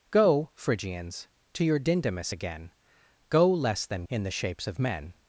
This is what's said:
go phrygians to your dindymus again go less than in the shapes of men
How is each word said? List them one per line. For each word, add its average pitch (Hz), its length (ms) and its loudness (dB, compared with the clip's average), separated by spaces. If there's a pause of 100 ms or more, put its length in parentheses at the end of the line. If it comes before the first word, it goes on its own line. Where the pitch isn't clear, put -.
go 165 460 6
phrygians 90 720 -4 (260)
to - 100 -2
your 156 160 2
dindymus 127 540 -2
again 82 400 -8 (580)
go 170 200 6
less 135 360 0
than 87 260 -6
in 110 140 -2
the 95 60 -4
shapes - 380 -6
of 95 100 -6
men 90 360 -4 (160)